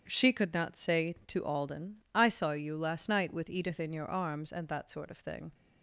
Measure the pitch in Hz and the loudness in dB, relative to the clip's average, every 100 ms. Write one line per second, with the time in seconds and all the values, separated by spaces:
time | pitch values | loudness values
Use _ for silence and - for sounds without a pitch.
0 | - - 254 247 190 170 170 - - 165 | -4 4 6 6 0 2 -2 -2 2 4
1 | 165 170 - 185 - 147 143 147 180 214 | 2 -4 -4 -2 0 -2 -2 -6 -10 -12
2 | _ 214 233 - 160 147 147 156 160 165 | _ 4 4 4 0 -2 -4 -2 -2 -2
3 | - 208 180 170 165 185 180 170 160 156 | 0 2 2 -2 -4 -2 -2 -2 -4 -4
4 | 151 185 170 147 156 175 160 147 - 151 | -2 -2 -2 -4 -6 -6 -4 -6 -6 -10
5 | 151 - - - 160 _ _ _ | -10 -10 -10 -8 -10 _ _ _